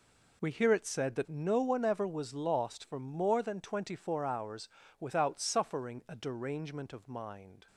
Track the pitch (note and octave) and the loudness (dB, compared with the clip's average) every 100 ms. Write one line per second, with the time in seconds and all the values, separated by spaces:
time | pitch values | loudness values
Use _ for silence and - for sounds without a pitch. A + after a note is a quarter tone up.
0 | _ _ _ _ D#3+ - A3+ G#3+ - - | _ _ _ _ -4 4 6 6 2 0
1 | C3+ B2+ D3 D3+ E3+ A3+ C4 B3+ A3+ G3+ | 0 0 -2 -2 2 2 4 2 2 2
2 | G3 D#3 C3 C#3 D#3+ D3 A#2 - - C#3+ | 0 -2 -4 -2 2 2 2 -6 -8 -8
3 | C3 D#3 F#3+ A#3 A3+ G3+ - G3+ F#3+ F3+ | -6 0 4 4 2 -6 -4 -4 -4 -6
4 | - D#3 C#3 A#2+ G#2+ A2 - - - _ | -2 0 0 -2 -4 -8 -12 -18 -20 _
5 | C#3+ E3+ C#3+ - - A#3 G3+ D3+ B2 A#2+ | 0 4 2 2 0 2 2 -2 -4 -8
6 | - C#3+ C#3+ A#2+ B2+ D3 D#3 D3 C3+ B2 | -10 -6 -4 -2 -4 -4 -4 -6 -8 -10
7 | G2+ A#2+ A2 G2+ F#2+ F#2 - | -8 -8 -6 -10 -14 -20 -20